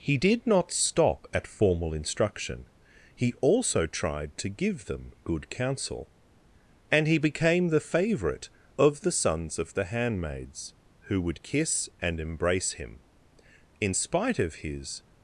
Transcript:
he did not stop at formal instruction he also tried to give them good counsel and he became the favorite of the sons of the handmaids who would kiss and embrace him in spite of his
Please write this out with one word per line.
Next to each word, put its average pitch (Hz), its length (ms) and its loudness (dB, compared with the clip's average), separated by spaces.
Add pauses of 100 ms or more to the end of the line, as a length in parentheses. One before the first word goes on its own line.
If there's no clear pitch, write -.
he 143 140 2
did 208 300 4
not 196 240 4
stop - 600 2
at - 140 -2
formal 85 480 2
instruction 78 720 -4 (480)
he 123 180 0
also 151 520 2
tried 73 520 -6
to - 120 -6
give 170 360 -4
them 64 260 -8 (140)
good 80 260 -4
counsel 123 580 -6 (800)
and 151 160 4
he 160 140 4
became 165 480 2
the 156 180 2
favorite 165 640 0 (300)
of 147 220 6
the 175 100 0
sons 82 480 0
of 82 160 -6
the 98 100 0
handmaids 85 880 -4 (280)
who 98 200 0
would 85 220 -4
kiss - 440 -2 (120)
and 85 200 -2
embrace 82 520 0
him 57 320 -14 (760)
in 98 140 0
spite 208 480 0
of 87 240 -4
his 71 400 -8 (200)